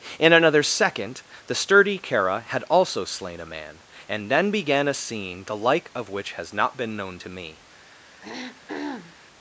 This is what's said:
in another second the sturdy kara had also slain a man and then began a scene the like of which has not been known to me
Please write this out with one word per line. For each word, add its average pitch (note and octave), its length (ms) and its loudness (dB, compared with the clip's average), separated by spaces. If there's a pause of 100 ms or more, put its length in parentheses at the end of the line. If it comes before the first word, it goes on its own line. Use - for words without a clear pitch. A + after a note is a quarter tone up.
(180)
in E3 160 8
another D#3 300 6
second C3 580 -2 (240)
the - 80 -6
sturdy G3 460 4
kara G2+ 420 2
had B2+ 300 -6
also E3+ 340 2
slain F2 340 -10
a E2+ 60 -12
man D#2 380 -14 (240)
and G#2 240 -4
then E3+ 180 4
began D3 380 0
a C#3 80 0
scene F#2+ 480 -10
the G#2+ 120 -6
like B2 380 0
of A2 160 -8
which G2 220 -6
has F2 200 -10
not G#2+ 240 0
been A2+ 200 -6
known F#2+ 240 -8
to F2 120 -14
me F2 340 -14 (1800)